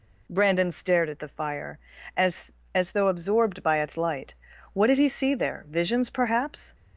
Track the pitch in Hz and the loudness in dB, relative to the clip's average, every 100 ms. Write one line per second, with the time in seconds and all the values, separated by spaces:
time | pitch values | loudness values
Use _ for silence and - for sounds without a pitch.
0 | _ _ - 180 202 185 180 - - 175 | _ _ -6 0 2 4 0 -2 2 2
1 | 160 147 151 - 151 147 147 147 - - | 2 -6 -10 -6 -6 -4 -8 -12 -20 -20
2 | - - 185 175 - _ _ 190 185 208 | -8 0 0 0 -6 _ _ -2 0 2
3 | 196 175 170 220 220 175 165 156 151 165 | 0 0 0 2 2 0 0 0 0 -2
4 | 170 139 - - - - - 190 220 269 | -2 -4 -8 -18 -20 -20 -10 0 2 4
5 | 285 - 269 262 143 135 151 160 175 240 | 4 2 0 0 -2 -4 -4 -2 0 0
6 | 247 - 226 233 285 - - - - | 0 -2 0 0 -2 -8 -12 -12 -20